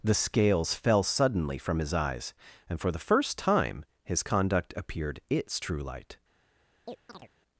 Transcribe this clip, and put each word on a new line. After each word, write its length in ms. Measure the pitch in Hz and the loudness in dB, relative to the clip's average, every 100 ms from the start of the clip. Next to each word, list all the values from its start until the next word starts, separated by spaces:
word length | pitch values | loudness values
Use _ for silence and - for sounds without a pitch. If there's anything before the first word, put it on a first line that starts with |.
The 120 | 107 | 2
scales 580 | 104 - 117 104 90 82 | 2 2 4 4 4 2
fell 300 | - 120 107 | -2 4 4
suddenly 560 | 95 - 135 98 73 69 | 4 2 2 2 -2 -4
from 180 | - 80 | -2 -2
his 160 | 76 | 0
eyes, 400 | 85 73 62 - _ - - - | 0 -2 -4 -10 _ -20 -20 -8
and 140 | 85 | -2
for 100 | 95 | -2
the 140 | 80 | -2
first 320 | - 240 285 - | 2 2 2 -4
time 480 | - 202 64 50 - _ | 2 2 0 -6 -14 _
his 200 | - 90 | -4 -4
conduct 500 | - 104 95 92 - | 0 0 2 2 0
appeared 440 | 85 - 82 76 69 _ | -10 -8 -6 -6 -6 _
its 300 | 156 - - | -4 -2 -8
true 260 | - 78 | -4 -4
light. 360 | 67 64 - - _ _ _ _ _ _ - - - 233 120 _ _ | -6 -10 -16 -20 _ _ _ _ _ _ -18 -18 -18 -20 -20 _ _